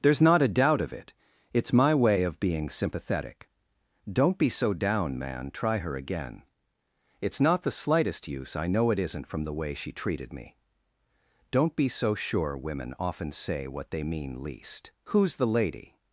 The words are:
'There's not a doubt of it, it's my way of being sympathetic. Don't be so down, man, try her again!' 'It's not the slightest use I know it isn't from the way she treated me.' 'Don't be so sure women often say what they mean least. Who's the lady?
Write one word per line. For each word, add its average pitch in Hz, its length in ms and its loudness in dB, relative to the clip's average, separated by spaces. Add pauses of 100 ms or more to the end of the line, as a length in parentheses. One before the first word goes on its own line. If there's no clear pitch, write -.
'There's 143 200 4
not 160 200 8
a 139 60 4
doubt 127 340 4
of 76 120 -4
it, - 200 -14 (400)
it's - 200 2
my 135 200 6
way 110 300 4
of 87 160 -2
being 80 300 0
sympathetic. 82 800 -4 (640)
Don't 143 260 2
be 139 120 2
so 110 240 0
down, 90 440 0
man, 65 340 -6
try 113 260 -2
her 82 180 -4
again!' 67 460 -6 (800)
'It's - 180 -4
not 165 220 4
the 127 100 -2
slightest 147 560 0
use 67 280 -8
I 78 100 -2
know 107 240 2
it 104 80 2
isn't 80 300 -4
from 78 160 -6
the 76 100 -6
way 76 220 -4
she - 160 -10
treated 69 420 -6
me.' 71 240 -14 (920)
'Don't 151 240 2
be 139 120 2
so 110 280 0
sure 76 420 -2
women 67 400 -6
often 85 360 -4
say 71 340 -6
what 69 240 -8
they 80 120 -4
mean 73 380 -4
least. - 500 -12 (140)
Who's 202 320 2
the 127 100 0
lady? 110 500 -2 (160)